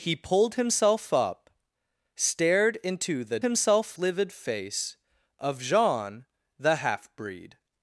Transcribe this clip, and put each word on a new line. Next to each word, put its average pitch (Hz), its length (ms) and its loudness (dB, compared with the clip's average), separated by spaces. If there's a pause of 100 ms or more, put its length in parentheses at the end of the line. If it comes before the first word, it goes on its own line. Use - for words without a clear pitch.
He 165 140 -2
pulled 208 400 2
himself 226 580 2
up, 110 380 0 (640)
stared 202 640 2
into 180 440 -4
the 113 180 -2
himself, 226 580 2
livid 185 340 -2
face - 640 -6 (440)
of 139 200 -4
Jean, 127 680 0 (300)
the 156 200 2
half 135 400 -4
breed. 90 420 -12 (240)